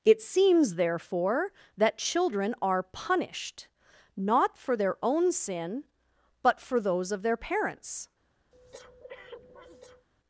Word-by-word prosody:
It 440 0 +8
seems, 360 - +4
therefore, 180 - -1 0.3
that 220 +1 +3
children 235 - 0
are 185 -1 +1
punished, 345 - -4 0.5
not 255 - +2
for 255 -9 -1
their 200 -5 -1
own 325 +11 +3
sin, 195 - -5 0.6
but 245 -2 +4
for 250 -2 -1
those 185 -3 -1
of 210 -2 -4
their 230 +1 0
parents. 390 - -4
230 Hz, 105 wpm, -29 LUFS, -, 0.6 s, It